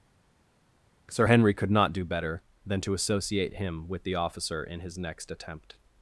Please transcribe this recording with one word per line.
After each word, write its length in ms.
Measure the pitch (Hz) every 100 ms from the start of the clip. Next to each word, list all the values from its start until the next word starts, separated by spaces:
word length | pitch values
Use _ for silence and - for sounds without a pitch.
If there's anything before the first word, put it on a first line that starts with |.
| _ _ _ _ _ _ _ _ _ _ -
Sir 160 | -
Henry 300 | 107 117 107
could 160 | 101 98
not 220 | 107 90
do 120 | 90
better 380 | 85 85 82 82 _ _ 92
than 140 | 98
to 120 | 95
associate 640 | 95 - 101 - 101 90 -
him 320 | 98 80 85
with 160 | 92
the 100 | 95
officer 480 | 87 85 - - 80
in 180 | 69 85
his 180 | 90 90
next 340 | 85 78 -
attempt. 440 | 82 - 80 _ - _ _